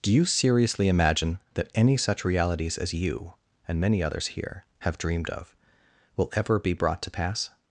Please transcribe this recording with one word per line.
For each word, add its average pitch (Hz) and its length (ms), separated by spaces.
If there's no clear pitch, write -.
Do 98 80
you 147 140
seriously 120 600
imagine 82 500
that - 220
any 123 200
such 104 300
realities 87 540
as 87 120
you, 85 440
and 85 120
many 98 220
others - 260
here, - 380
have 85 180
dreamed 85 320
of, - 240
will - 160
ever 107 240
be 92 160
brought 82 300
to - 80
pass?" 90 400